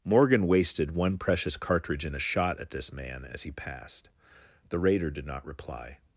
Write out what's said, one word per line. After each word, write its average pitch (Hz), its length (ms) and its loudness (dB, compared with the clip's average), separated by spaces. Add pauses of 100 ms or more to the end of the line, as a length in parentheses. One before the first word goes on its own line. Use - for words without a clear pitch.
Morgan 117 440 6
wasted 85 480 4
one 92 220 0
precious 90 400 0
cartridge 80 500 -2
in 71 80 -6
a 71 40 -6
shot 90 400 -2
at - 120 -12
this - 220 -6
man 64 320 -12
as 62 180 -8
he 76 100 -6
passed. - 600 -14 (600)
The 87 80 -2
raider 90 320 4
did 71 160 -8
not 69 180 -8
reply. 65 540 -12 (180)